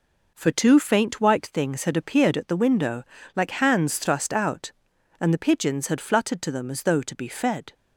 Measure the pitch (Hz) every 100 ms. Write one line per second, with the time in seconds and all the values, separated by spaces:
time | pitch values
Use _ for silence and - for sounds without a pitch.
0 | _ _ _ _ 170 - 226 285 - 202
1 | 220 - 214 214 - 175 139 135 - 160
2 | - 277 233 - - 175 247 240 135 120
3 | - - - - 185 - 277 226 151 -
4 | - 143 - 214 190 - - _ _ _
5 | _ _ 165 165 - 320 147 139 - 156
6 | - 220 - 190 - 131 123 135 - 160
7 | - - 120 - 247 175 - _ _